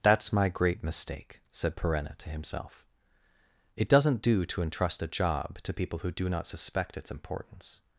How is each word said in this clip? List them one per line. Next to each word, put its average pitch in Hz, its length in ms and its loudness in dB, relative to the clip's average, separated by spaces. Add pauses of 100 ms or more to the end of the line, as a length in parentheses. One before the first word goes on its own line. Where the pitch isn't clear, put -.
"That's 107 300 6
my 101 160 4
great 90 340 2
mistake," - 680 -4
said - 240 -2
Perenna 76 440 -2
to - 100 -12
himself. 78 560 -6 (920)
"It 107 120 0
doesn't 139 320 6
do 104 240 4
to - 180 -4
entrust 85 400 -2
a 82 60 -2
job 80 560 -2
to - 100 -6
people 87 260 -4
who 90 120 -4
do 92 200 -2
not 87 180 -2
suspect - 500 -4
its - 140 -10
importance." - 720 -10 (180)